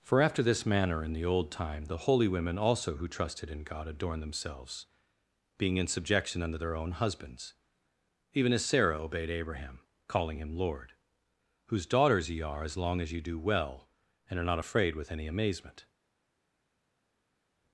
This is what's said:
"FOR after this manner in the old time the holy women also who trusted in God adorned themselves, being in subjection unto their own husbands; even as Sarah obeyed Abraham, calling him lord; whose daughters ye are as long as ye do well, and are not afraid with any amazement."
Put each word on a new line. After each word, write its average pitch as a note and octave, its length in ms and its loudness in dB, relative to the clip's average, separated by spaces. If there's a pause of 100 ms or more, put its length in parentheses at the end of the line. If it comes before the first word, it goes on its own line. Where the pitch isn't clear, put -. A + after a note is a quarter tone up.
"FOR - 180 4
after D#3 220 4
this A#2 240 4
manner F#2+ 380 4
in D#2+ 100 -2
the D#2+ 120 -2
old F2+ 260 2
time D2+ 340 -6
the F2 240 -2
holy B2 180 6
women F2 300 0
also G#2+ 380 2
who D#2 120 -4
trusted - 440 -4
in D2+ 100 -8
God D#2 260 -8
adorned D#2+ 360 -4
themselves, D2 640 -10 (720)
being F#2 180 2
in F2+ 100 0
subjection F#2 540 0
unto E2 160 -2
their E2 180 -4
own D#2+ 180 -4
husbands; E2+ 600 -6 (800)
even B2 180 4
as A#2 140 2
Sarah E2+ 360 4
obeyed D#2+ 280 -4
Abraham, D#2+ 560 -8 (220)
calling D#2+ 320 0
him D#2 180 -6
lord; D#2 360 -4 (720)
whose G2+ 200 -2
daughters A#2+ 440 4
ye D#2+ 120 -4
are D2+ 220 -6
as D#2+ 140 -6
long F2+ 220 0
as E2 140 -4
ye E2+ 80 -4
do E2 160 -4
well, D#2+ 520 0 (380)
and F#2 120 -4
are E2+ 60 -2
not F2 140 2
afraid E2+ 380 0
with D2+ 160 -8
any D#2 160 -6
amazement." F#2+ 580 -4 (1900)